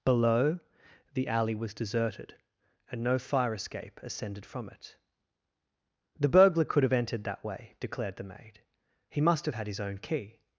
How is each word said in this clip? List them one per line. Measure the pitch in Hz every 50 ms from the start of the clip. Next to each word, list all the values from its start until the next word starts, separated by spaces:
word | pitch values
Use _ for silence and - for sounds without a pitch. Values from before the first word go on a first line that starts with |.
| _
Below, | 135 127 120 117 117 113 117 135 151 175 175 _ _ _ _ - - - - _ _ _
the | 131 127
alley | 123 113 113 113 110 113
was | 107 113 104 -
deserted, | - 117 101 - 117 117 110 - - - - - _ _ _ _ _ _ _ _ _ _ _
and | - 113 117
no | 120 127 131
fire | - - - 135 123 117 110
escape | 98 - - - 95 - 101 _ -
ascended | - - - - 117 104 101 104 104
from | - - 127 113 -
it. | - - - - - _ _ _ _ _ _ _ _ _ _ _ _ _ _ _ _ _ _ _ _ _ _ _ _ -
"The | 147 139
burglar | 131 185 190 190 165 165 156
could | - - 147 135
have | 123 127
entered | 123 120 - - 110 104
that | 101 98 - -
way," | 107 95 - 117 - - _
declared | - 107 - - 113 98 95
the | - 101
maid. | 98 90 - 107 110 _ - _ _ _ _ _ _ _ _ _ _
"He | - 147
must | 147 170 170 - -
have | 156 113
had | 113 107
his | 104 98 101
own | 104 101 98
key." | 98 - - 165 139 104 107 - _ _ _ _